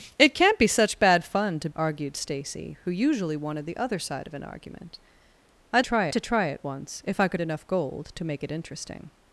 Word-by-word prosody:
"It 285 0 +9
can't 390 +7 +6
be - - +7
such 215 0 +3
bad 180 -4 +6
fun 200 -5 -2
to," 165 - -5
argued 155 -3 -3
Stacy, 145 0 -7
who 180 - -3
usually 195 - 0
wanted 150 0 -7
the 170 - -8
other 235 -5 -3
side - - -7
of - - -19
an - - -10
argument. - - -16 0.7
"I'd 245 +1 +5
try 230 -5 +1
to 235 - +1
try 220 -4 0
it 140 - -7
once, 135 -1 -9
if 200 +1 -4
I 195 - +5
could 180 0 -4
enough 160 -2 -5
gold 160 -5 -4
to 175 - -8
make 150 -2 -6
it 145 - -7
interesting." 155 -1 -10
175 Hz, 210 wpm, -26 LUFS, 150-215 Hz, 0.7 s, It